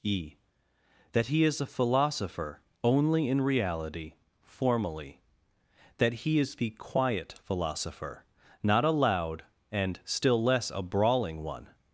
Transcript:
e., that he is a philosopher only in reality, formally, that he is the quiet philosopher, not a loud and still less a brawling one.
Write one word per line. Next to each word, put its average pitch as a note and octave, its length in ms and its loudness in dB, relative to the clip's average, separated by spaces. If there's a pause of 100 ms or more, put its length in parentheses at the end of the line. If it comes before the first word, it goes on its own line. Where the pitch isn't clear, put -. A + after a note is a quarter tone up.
e., F#2 320 -2 (760)
that A#2 160 2
he D#3 160 2
is D3+ 160 2
a C#3 60 -2
philosopher A#2+ 960 -2 (220)
only D3 440 4
in C3+ 140 0
reality, E2 720 -2 (280)
formally, G2 800 -2 (760)
that A#2 160 2
he D#3 260 0
is C3+ 160 0
the A2+ 160 -2
quiet B2+ 600 -4 (100)
philosopher, D#2+ 800 -6 (380)
not G#2+ 200 4
a D#3+ 80 2
loud F2+ 520 0 (280)
and F#2+ 320 -2
still A#2+ 380 0
less B2 280 0
a G2+ 120 -6
brawling G2 640 0
one. C#2 260 -8 (240)